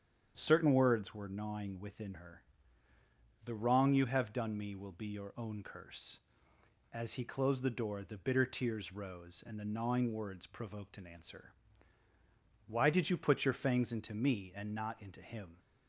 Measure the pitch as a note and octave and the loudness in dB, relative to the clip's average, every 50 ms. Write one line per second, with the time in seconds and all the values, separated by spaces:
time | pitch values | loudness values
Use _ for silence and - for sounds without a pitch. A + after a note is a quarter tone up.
0 | _ _ _ _ _ _ _ - - - D#3 E3 E3 D3 C3+ C3 C3 B2+ A#2+ A2 | _ _ _ _ _ _ _ -6 4 6 6 6 8 6 6 6 6 6 4 4
1 | G2 - - G#2+ G2+ F#2+ G2 G#2 G#2+ G#2+ G#2+ G#2+ G#2 G2 F#2+ F#2 G2+ G#2 - - | 0 -8 -10 -10 -8 -8 -6 -6 -6 -6 -6 -6 -6 -6 -6 -6 -8 -10 -8 -8
2 | A2 G2 F#2 E2 F2 F2 E2+ G2 _ _ _ _ _ _ _ _ _ _ _ _ | -10 -8 -8 -12 -14 -16 -18 -20 _ _ _ _ _ _ _ _ _ _ _ _
3 | _ _ _ _ _ _ _ _ - A#2+ A#2 G#2 A2 A#2+ B2 C3 C3+ C#3 C#3 C3+ | _ _ _ _ _ _ _ _ -6 -6 -4 0 4 6 8 8 8 8 8 6
4 | C3+ A#2+ C3 C3 A#2+ G#2 G#2+ B2 A2+ A2 G#2+ G#2 G#2 G#2 G2 F#2+ G2 G2 F2 - | 4 4 2 0 0 0 -2 -2 -2 -2 -2 -4 -4 -6 -6 -8 -8 -10 -10 -8
5 | A2 G#2 G#2 G2+ G2+ G2+ - - A#2 A2 G#2+ G#2 G2 - - F2+ F2 - - - | -8 -6 -6 -6 -8 -8 -8 -8 -6 -6 -6 -6 -8 -10 -12 -14 -14 -14 -14 -12
6 | - - - - _ _ _ _ _ _ _ _ _ _ _ _ _ _ - A#2 | -12 -12 -14 -16 _ _ _ _ _ _ _ _ _ _ _ _ _ _ -6 -6
7 | A#2 A2+ - - A#2+ - - - C3+ C3+ C3+ B2+ B2+ C3 A2+ B2+ A#2 G#2 G#2 G2+ | -6 -4 -4 -6 -6 -4 0 2 2 2 2 2 0 -2 0 0 -4 -4 -4 -6
8 | G2 - A2 F#2+ - C3+ B2 C3 C3 B2+ - - C3 A#2+ A2+ A2 G2 - F#2+ G#2 | -6 -8 -10 -4 -2 2 4 4 4 4 2 0 0 0 0 -2 -6 -8 -8 -8
9 | G2+ F#2+ F#2 F2 F2 F2 - - - - A2 G#2+ G#2 G#2 G#2+ A2+ A#2 A#2+ B2 B2 | -8 -8 -8 -10 -12 -12 -12 -12 -10 -10 -8 -6 -4 -2 -2 0 0 0 2 2
10 | B2 A#2 A2 A2 G#2+ G2+ F#2+ F2+ - - - - A#2+ G2 G2 G#2 G2+ _ - - | 2 0 0 -4 -4 -6 -8 -10 -14 -16 -10 -10 -10 -8 -8 -12 -12 _ -14 -16
11 | F#2 F2 E2+ E2 - - - - - - _ _ _ _ _ _ - _ _ _ | -14 -14 -16 -14 -14 -14 -14 -14 -18 -20 _ _ _ _ _ _ -20 _ _ _
12 | _ _ _ _ _ _ _ _ _ _ _ _ _ - G#2+ A#2 B2+ D3+ D3+ F#3 | _ _ _ _ _ _ _ _ _ _ _ _ _ -4 2 4 4 6 4 4
13 | - - F3+ F3 - - C#3 - - C3+ B2+ - - C#3 B2 B2 B2 - A#2+ A2 | 2 2 -2 0 4 2 4 4 4 0 0 0 0 2 2 2 0 0 -2 -6
14 | G#2 - G#2+ G#2+ B2 C#3+ B2 G2+ F#2+ F#2 F2 G2+ G#2 G#2+ G#2+ G#2+ A2 A2 A2+ - | -6 -6 -4 0 0 0 0 0 -4 -10 -10 -8 -6 -6 -6 -4 -4 -6 -6 -8
15 | G#2 G2 - - - - A#2+ A2+ G2 E2+ E2 F2 _ _ _ _ _ | -14 -16 -16 -16 -14 -10 -10 -10 -10 -12 -16 _ _ _ _ _ _